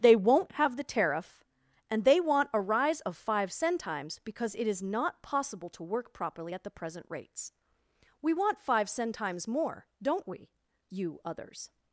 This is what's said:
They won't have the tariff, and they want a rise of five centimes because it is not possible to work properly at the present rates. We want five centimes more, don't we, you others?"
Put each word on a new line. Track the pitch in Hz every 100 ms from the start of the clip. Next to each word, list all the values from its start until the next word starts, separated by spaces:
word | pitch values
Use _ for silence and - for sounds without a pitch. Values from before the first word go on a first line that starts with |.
They | 233
won't | 226 190 277 370
have | - 294 240
the |
tariff, | - 240 170 147 - - _ _ _ _ _
and | 220
they | 214 330
want | 330 285 277
a | 214
rise | 190 220 294 320
of | -
five | 170 - 214 190
centimes | - 330 349 190 147 151 -
because | - - 233
it | -
is | 220 185
not | 190 214 311 -
possible | - 277 277 190 170
to | -
work | 165 226 240
properly | - 170 - 165
at | 180
the | 202
present | - 165 170 -
rates. | 151 - - - _ _ _ _ _ _ _
We | 302
want | 330 415 -
five | - 226 208
centimes | - 233 214 202 180 220
more, | 262 285 - _ _
don't | 208 349 -
we, | - 101 _ _ _ _
you | 185 175 143
others?" | - - - - - _ _